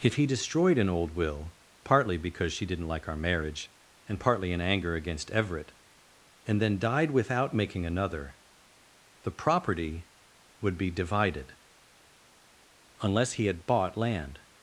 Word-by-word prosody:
If 120 -3 +4
he 145 - +4
destroyed 145 - +3
an 100 -4 +4
old 85 -2 -1
will, 80 -1 -3 0.3
partly 90 - +5
because 85 0 -3
she 105 - -3
didn't 90 -3 -4
like 80 0 -5
our 80 - -4
marriage, 75 -2 -2 0.3
and 100 -3 -5
partly 100 -8 +2
in 85 - -1
anger 90 -2 +1
against 80 -1 -5
Everett, 95 -9 -1 0.7
and 105 -1 +2
then 105 -3 +2
died 145 +8 +2
without 130 0 +2
making 100 -4 -1
another, 85 -5 -3 0.9
the - - -3
property 85 0 0 0.5
would 100 -4 0
be 95 +1 -1
divided, 90 -5 -1 1.5
unless 115 +4 +2
he 115 -3 0
had 85 -4 -2
bought 105 -7 +2
land. 95 -12 -2
90 Hz, 145 wpm, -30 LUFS, 85-110 Hz, 1.5 s, partly